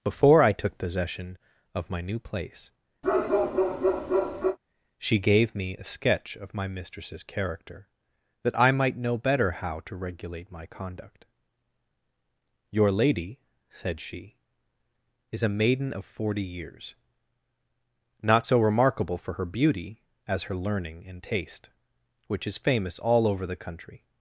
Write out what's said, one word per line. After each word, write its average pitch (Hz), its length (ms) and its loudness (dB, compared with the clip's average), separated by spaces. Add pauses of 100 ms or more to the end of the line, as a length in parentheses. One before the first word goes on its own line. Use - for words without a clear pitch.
Before 143 380 8
I 117 100 8
took - 280 -2
possession 90 580 -4 (380)
of 90 160 -4
my 87 100 -4
new 95 160 -4
place, - 540 -8 (2250)
she - 220 0
gave 107 360 4
me 95 220 -6
a - 60 -16
sketch - 520 -2
of 101 200 -14
my 98 120 -4
mistress's 92 560 -10
character, 92 640 -8 (560)
that 120 160 0
I 127 120 6
might 135 260 0
know 120 220 -2
better 127 320 2
how 82 300 -6
to - 140 -12
regulate 87 560 -10
my 85 140 -12
conduct. - 600 -12 (1500)
"Your 104 200 4
lady," 104 500 0 (280)
said 85 300 -6
she, 90 360 -14 (960)
"is 117 120 -2
a 101 140 2
maiden 131 360 2
of - 120 -8
forty 107 360 -2
years, 90 540 -10 (1300)
not 110 240 4
so 123 160 4
remarkable 107 560 2
for - 160 -8
her 92 120 -4
beauty 104 600 -2 (200)
as 95 200 -2
her 98 100 -6
learning 90 500 -4
and 90 160 -14
taste, - 480 -6 (600)
which 104 180 -2
is 101 100 -6
famous 107 400 0
all 117 300 2
over 95 180 0
the 90 120 -6
country. - 480 -14 (160)